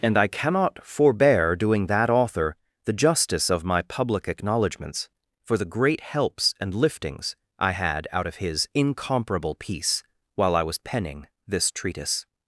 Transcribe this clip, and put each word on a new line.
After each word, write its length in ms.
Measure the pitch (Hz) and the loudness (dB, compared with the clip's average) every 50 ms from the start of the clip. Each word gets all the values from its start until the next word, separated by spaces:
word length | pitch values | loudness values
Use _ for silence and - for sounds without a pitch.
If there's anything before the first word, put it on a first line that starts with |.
And 160 | - 113 107 | 0 4 4
I 100 | 104 104 | 4 2
cannot 560 | 101 - - - 151 180 190 190 - _ - - | 2 0 -4 -2 0 0 2 0 0 _ -6 -20
forbear 720 | - - - 147 143 120 104 135 143 127 92 82 82 87 | -10 0 4 6 6 6 6 4 6 6 6 4 2 2
doing 320 | 87 107 107 110 104 95 | 2 2 2 2 2 2
that 220 | 87 101 104 117 117 | 2 2 2 4 4
author 460 | 117 123 123 113 - 90 80 78 78 _ _ _ _ _ _ | 4 4 2 2 0 -2 -2 -2 -4 _ _ _ _ _ _
the 80 | - 110 | -4 0
justice 580 | 104 131 156 165 - - - 92 80 - - | 2 2 2 4 2 0 0 0 -2 0 0
of 120 | 92 85 80 | 0 0 2
my 200 | 92 90 87 85 | 0 0 0 0
public 440 | _ - - 127 117 107 92 - | _ -4 -4 -2 0 0 -2 -2
acknowledgments 800 | - 80 - 95 104 110 117 107 87 - - 76 76 - - - _ _ _ _ _ _ _ _ | -6 -6 -4 -2 -2 0 2 0 0 -2 -6 -12 -10 -8 -10 -10 _ _ _ _ _ _ _ _
for 140 | - 117 | -2 0
the 80 | 98 98 | 0 0
great 360 | 85 87 110 131 147 160 - | -4 0 0 2 2 0 -2
helps 520 | - - - 147 131 - _ - - - - _ | -6 -6 -2 0 0 0 _ -2 -2 -2 -2 _
and 140 | 98 98 90 | -6 -4 0
liftings 600 | 107 143 156 - - - 76 67 - - - - _ _ _ _ _ | 0 0 0 0 -4 -8 -8 -8 -8 -10 -10 -10 _ _ _ _ _
I 140 | - 95 | -2 0
had 360 | 92 92 92 82 76 78 80 - | 0 0 -2 -2 -2 -4 -6 -4
out 120 | - 90 87 | -4 -4 -4
of 120 | 87 - | -4 -6
his 320 | - 101 87 78 78 - _ | -6 -6 -4 -2 -4 -6 _
incomparable 840 | _ 143 139 143 135 - - - 135 123 110 - 101 90 78 78 76 | _ 0 0 0 -2 -4 -4 -2 -2 -2 0 -2 -4 -2 -2 -4 -6
piece 480 | _ - - 95 - - - - - _ _ _ _ _ _ _ | _ -8 -8 -8 -4 -2 -4 -4 -4 _ _ _ _ _ _ _
while 180 | - 101 92 87 | 0 0 2 2
I 80 | 85 | 2
was 160 | 82 80 80 - | 0 0 -6 -8
penning 480 | _ - - 120 95 78 69 73 73 _ _ _ _ | _ -6 -4 -4 -4 -4 -8 -12 -18 _ _ _ _
this 260 | - 101 87 - - | -6 -4 -2 -2 -2
treatise. 520 | _ - - 95 82 - 71 - - - - _ _ _ _ | _ -4 -6 -6 -6 -6 -6 -6 -6 -6 -8 _ _ _ _